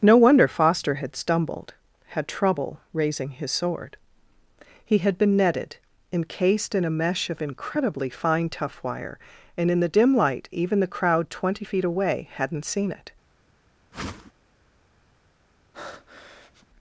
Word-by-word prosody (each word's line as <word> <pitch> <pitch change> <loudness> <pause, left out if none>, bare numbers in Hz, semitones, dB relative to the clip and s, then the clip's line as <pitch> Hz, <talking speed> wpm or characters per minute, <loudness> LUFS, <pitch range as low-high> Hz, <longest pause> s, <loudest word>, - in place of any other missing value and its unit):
No 215 +3 +10
wonder 250 +3 +9
Foster 160 -3 +2
had 135 -3 -8
stumbled, 165 -1 -2 0.3
had - - -5
trouble 185 -8 -1
raising 150 -4 -2
his 135 0 -7
sword. 175 -1 -3 0.9
He 215 - +3
had 200 -1 0
been 205 -1 +4
netted, 185 -4 0 0.3
encased 185 +5 0
in 195 -3 +1
a 165 - -1
mesh 165 +4 -1
of 170 - -6
incredibly 150 - -3
fine 160 +6 0
tough - - -7
wire... - - -7 0.4
and 170 0 +1
in 175 0 +2
the 175 0 +1
dim 235 +10 +5
light 140 - +1
even 180 +4 0
the 190 - +2
crowd 170 -3 +1
twenty 195 +3 -4
feet 190 -3 -2
away 180 +2 -1
hadn't 145 +2 -4
seen 200 -2 -2
it. - - -13
175 Hz, 130 wpm, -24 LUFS, 160-200 Hz, 0.9 s, No